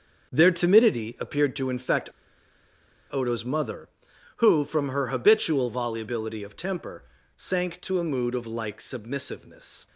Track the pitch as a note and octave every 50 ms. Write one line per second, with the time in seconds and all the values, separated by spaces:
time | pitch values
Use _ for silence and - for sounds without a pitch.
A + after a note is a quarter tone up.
0 | _ _ _ _ _ _ - C3 E3 F#3 F3+ - F3 F3 F#3+ A3+ B3+ A3 C#3 A#2+
1 | A2 A2 A#2+ - - - - C#3+ D3 C#3 - - C3 C3 B2+ B2 - - D#3 C3
2 | - - - _ _ _ _ _ _ _ _ _ _ _ _ _ _ _ _ _
3 | _ _ - C#3 C3 B2 A#2+ A2 A2 B2 C#3 D#3 C#3+ A2 G2 D#2+ - _ _ _
4 | _ _ _ - - - _ - A#3 A3 F3 D3+ C#3+ - - D#3 C#3+ C#3 C3 C#3+
5 | C3+ A#2 C3+ B2 A#2+ G3+ A3 G#3+ - - D#3 C3+ B2+ A#2+ G#2+ B2 A#2+ A#2+ A2+ A2+
6 | A2 G#2+ A#2+ A2+ A2 A2 G#2+ G#2+ G2+ G2+ - - - F#3+ F#3+ E3 - G#2 F2+ E2+
7 | - - _ _ _ _ _ - - - F#3 F3+ F3+ F3+ - - - - F#3+ F3+
8 | E3+ E3 C#3 B2+ B2 B2 A#2+ B2 A2+ A#2 A2+ A#2 A2 G#2+ G#2 - - - - A#2+
9 | G#2 A#2 C#3 C#3 - - A2+ F#2 - E2 D#2 D2 - - - - - _ _